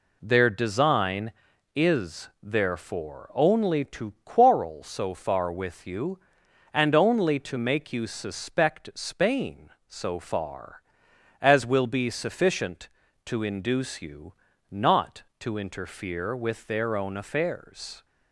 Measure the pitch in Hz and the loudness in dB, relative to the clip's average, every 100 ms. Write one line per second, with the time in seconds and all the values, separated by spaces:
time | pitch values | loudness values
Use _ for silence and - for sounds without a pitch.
0 | _ _ 107 123 120 98 117 101 151 127 | _ _ 4 6 6 4 -2 2 4 4
1 | 95 95 110 _ _ _ _ 143 170 147 | 2 -2 -8 _ _ _ _ 0 2 2
2 | 87 - - _ 101 110 95 87 - 95 | -2 -10 -18 _ -4 0 0 -2 -6 -8
3 | 76 - - 120 156 226 202 156 135 - | -8 -14 -8 2 4 4 0 -2 -4 -8
4 | 107 - - - 254 175 82 76 - - | -10 -10 -2 6 8 6 -2 -10 -12 -6
5 | 98 87 - 95 87 87 92 - - 92 | -6 -4 -2 0 0 -4 -8 -8 -10 -6
6 | 160 190 _ _ _ _ _ - 151 151 | -6 -8 _ _ _ _ _ 0 4 6
7 | 202 240 165 143 - 127 117 151 - 120 | 4 2 0 -2 -4 -4 -2 -4 -4 -6
8 | 113 - 104 - - - 156 - - - | -6 -8 -10 -10 -4 2 2 0 -18 -12
9 | - - 196 269 127 71 76 _ _ - | -12 0 0 0 -6 -10 -20 _ _ -8
10 | 101 87 - 95 78 67 - - _ _ | -6 -6 -4 -4 -4 -10 -16 -20 _ _
11 | _ _ _ _ 135 143 117 131 123 131 | _ _ _ _ 6 6 6 2 2 0
12 | 123 - 113 - 185 - 95 87 - _ | -2 -4 -8 0 0 2 -6 -8 -20 _
13 | _ _ - 117 107 98 101 127 131 - | _ _ -6 -4 -2 -2 -2 -2 -4 -10
14 | 78 73 82 _ _ _ _ 101 131 180 | -12 -14 -18 _ _ _ _ 0 4 4
15 | - - _ _ 123 107 98 101 90 - | 0 -14 _ _ -8 -6 -8 -10 -12 -10
16 | 95 87 92 127 113 113 - 110 117 104 | -8 -6 -6 -4 -4 -4 -4 -2 -2 -2
17 | 98 98 - 147 175 127 - - - - | -4 -8 -4 -2 -2 -4 -14 -18 -16 -18
18 | _ _ _ | _ _ _